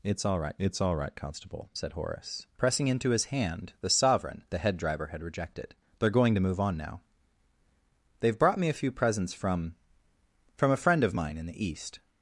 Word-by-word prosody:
"It's 100 -1 -2
all 95 -3 +1
right 75 -1 -5
it's 95 +1 -1
all 90 -3 +2
right, 70 -1 -5
constable," - - -11
said - - -6
Horace, - - -7
pressing 130 +2 +2
into 130 0 +1
his 115 -2 +3
hand 115 -12 -4
the - - -4
sovereign - - +4
the - - -3
head 105 -4 0
driver 75 -2 -3
had 85 -2 -10
rejected; 85 -1 -10 0.2
"they're 110 - +3
going 120 -1 +5
to 100 - +2
move 95 0 +1
on 100 -3 0
now. 80 0 -10 1.2
They've 115 -1 +2
brought - - +6
me 175 -3 +2
a 150 - +1
few 135 0 -2
presents 110 -7 0
from 85 -4 -3 0.8
from 140 -1 +4
a - - +5
friend 175 0 +4
of - - +2
mine 80 -2 -3
in 80 - -8
the 85 +5 -7
East." 80 -7 -7
100 Hz, 200 wpm, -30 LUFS, 85-125 Hz, 1.2 s, brought